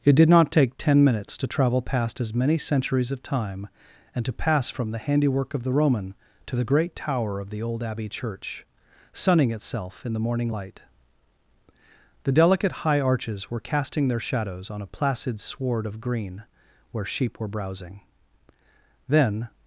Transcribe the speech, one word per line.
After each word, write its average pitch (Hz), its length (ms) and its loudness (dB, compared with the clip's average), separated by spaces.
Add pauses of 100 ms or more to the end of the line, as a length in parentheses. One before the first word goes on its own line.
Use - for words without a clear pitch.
It 139 120 6
did 156 140 8
not 170 220 8
take 135 260 2
ten 143 260 4
minutes 117 340 2
to 127 100 -2
travel 127 340 0
past 120 380 -2
as 110 140 -2
many 131 240 2
centuries 131 540 0
of 135 100 -6
time, 101 460 -4 (480)
and 120 100 -2
to - 80 -2
pass 151 360 2
from 113 220 -4
the 110 60 -6
handiwork 139 560 0
of 123 100 -4
the 127 80 -2
Roman 127 440 0 (320)
to - 80 -6
the 120 100 0
great 151 300 0
tower 110 440 -4
of 98 100 -8
the 104 120 -6
old 117 220 -4
abbey 110 260 -6
church - 560 -8 (480)
sunning 160 380 4
itself 107 540 -6
in 117 80 -2
the 110 60 -2
morning 117 340 -2
light 98 320 -8 (1400)
The 139 80 2
delicate 175 400 4 (120)
high 147 160 2
arches 127 500 -2
were 120 100 -4
casting 143 480 -2
their 120 120 0
shadows 98 500 -4
on 104 120 -6
a 98 40 -8
placid 127 540 -4
sward 120 460 -2
of 107 140 -6
green, 110 440 -4 (480)
where 107 140 -4
sheep - 340 -2
were 110 80 -4
browsing. 95 520 -8 (1080)
Then 117 400 2 (180)